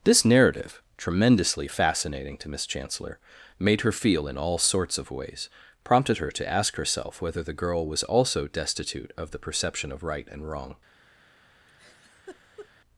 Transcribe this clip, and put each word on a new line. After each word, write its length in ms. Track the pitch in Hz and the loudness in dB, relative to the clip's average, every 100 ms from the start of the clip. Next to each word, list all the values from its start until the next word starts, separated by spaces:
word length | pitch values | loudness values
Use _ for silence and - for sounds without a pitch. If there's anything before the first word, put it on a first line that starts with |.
This 220 | - 240 | 6 6
narrative, 560 | 113 127 110 - - - _ - | 8 8 6 4 -10 -14 _ -8
tremendously 680 | - 90 117 113 87 - 71 | -2 4 6 6 4 -2 -6
fascinating 720 | - 85 78 80 71 69 71 | 2 2 2 -4 -6 -8 -10
to 120 | 76 | -10
Miss 160 | 69 - | -8 -6
Chancellor, 540 | - 67 - - - _ - - _ | -6 -6 -8 -10 -14 _ -20 -20 _
made 220 | 95 104 | 2 2
her 100 | 113 | 2
feel 360 | - 117 82 71 | 2 2 2 0
in 100 | 65 | -4
all 200 | 80 87 | -2 0
sorts 400 | - 95 87 - | 2 0 -2 -6
of 140 | 78 | -6
ways 380 | 65 65 - - - - _ | -10 -10 -12 -14 -16 -20 _
prompted 360 | - 123 139 110 | 2 2 4 0
her 120 | 76 | -2
to 180 | - - | -4 -2
ask 280 | 90 - - | 0 0 -2
herself 440 | 76 - - - | -4 -4 -6 -6
whether 220 | 85 85 | -6 -4
the 80 | 82 | -8
girl 340 | 73 87 85 78 | -4 -2 -2 -2
was 180 | 78 | -4
also 440 | - 117 127 - 71 | 2 2 2 0 -4
destitute 640 | - 76 - 87 - - - | -4 -6 -6 -6 -8 -12 -12
of 140 | 80 | -10
the 80 | - | -10
perception 520 | - - 87 - 73 | -6 -4 -4 -6 -8
of 120 | 67 | -8
right 220 | 82 76 - | -6 -6 -8
and 180 | - 78 | -12 -8
wrong. 260 | 76 65 - _ _ _ _ _ _ _ _ _ _ - _ _ _ - - _ - 403 _ _ | -8 -10 -16 _ _ _ _ _ _ _ _ _ _ -20 _ _ _ -20 -20 _ -20 -20 _ _